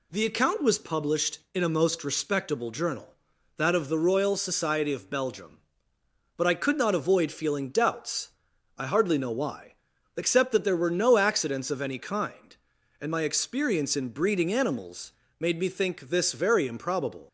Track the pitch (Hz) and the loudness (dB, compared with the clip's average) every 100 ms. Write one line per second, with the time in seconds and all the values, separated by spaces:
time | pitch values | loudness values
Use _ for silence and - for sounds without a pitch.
0 | _ 180 220 220 277 415 277 - - 160 | _ -2 -2 2 0 2 2 0 -2 -2
1 | 147 151 - - _ 190 175 156 165 165 | 0 0 -2 -6 _ -2 0 4 2 2
2 | 143 - - 196 - 139 120 113 165 117 | -4 -4 -2 -2 -2 -4 -4 -4 -4 -4
3 | - _ _ _ _ - 160 175 139 160 | -10 _ _ _ _ -2 2 2 0 2
4 | 175 190 202 196 - - 160 156 147 131 | 2 4 2 0 -2 -4 -2 0 0 -2
5 | - 143 131 104 82 - _ _ _ _ | -4 -4 -4 -6 -16 -20 _ _ _ _
6 | _ _ _ - 175 175 - 294 226 180 | _ _ _ -2 0 2 0 2 2 2
7 | 139 190 156 - 156 143 135 220 226 - | 4 4 2 -2 -2 -2 0 2 2 0
8 | - - - _ _ _ _ - 135 202 | -8 -8 -10 _ _ _ _ -10 0 2
9 | 196 147 131 117 143 - - _ _ _ | 4 2 0 -4 -4 -6 -18 _ _ _
10 | _ - 170 247 254 208 190 175 170 175 | _ -6 2 4 4 2 2 0 0 2
11 | 233 226 202 208 151 135 127 131 139 131 | 4 6 4 2 -2 -4 -4 -4 -4 -6
12 | - 208 143 - - - _ _ _ _ | -6 -4 -4 -8 -20 -20 _ _ _ _
13 | 147 160 151 - - 254 294 175 139 143 | -6 -2 -2 -2 -4 -2 0 0 0 -2
14 | 127 117 185 196 170 226 240 123 90 87 | -4 -2 0 0 0 0 0 -2 -6 -14
15 | - _ _ _ - 165 180 - 185 - | -18 _ _ _ -4 -2 -4 -2 -4 -4
16 | 131 127 - 113 185 233 131 117 - 185 | -2 0 0 -2 2 2 0 -4 -4 -2
17 | 135 82 71 | -4 -8 -18